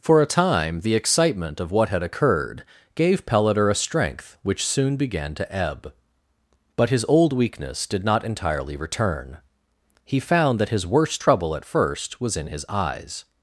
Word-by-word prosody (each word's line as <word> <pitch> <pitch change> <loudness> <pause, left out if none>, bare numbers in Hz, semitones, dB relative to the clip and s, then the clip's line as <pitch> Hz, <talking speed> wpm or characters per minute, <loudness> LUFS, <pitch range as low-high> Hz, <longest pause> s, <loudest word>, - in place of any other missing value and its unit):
For 160 -1 +6
a 150 - +5
time 85 - +1
the 110 +3 +1
excitement 110 - +2
of 90 -1 -6
what 110 0 +3
had 90 -2 -2
occurred 85 - -1 0.3
gave 180 +4 +2
Pelliter 105 -2 +3
a 105 - +2
strength - - -2
which 100 0 -2
soon 140 0 +1
began 85 - -4
to - - -7
ebb. - - -5 0.8
But 120 0 +2
his 125 -4 +1
old 160 0 +5
weakness 120 -4 -2
did 100 -2 -4
not 110 +1 +1
entirely 75 -10 -4
return. 80 +3 -4 0.7
He 135 - -1
found 140 -4 +2
that 105 -2 0
his 105 -5 -2
worst 150 - +2
trouble 85 - +2
at - - -12
first - - -2
was 120 -7 -2
in 80 -1 -6
his 75 -3 -9
eyes. - - -5
110 Hz, 170 wpm, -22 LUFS, 85-140 Hz, 0.8 s, For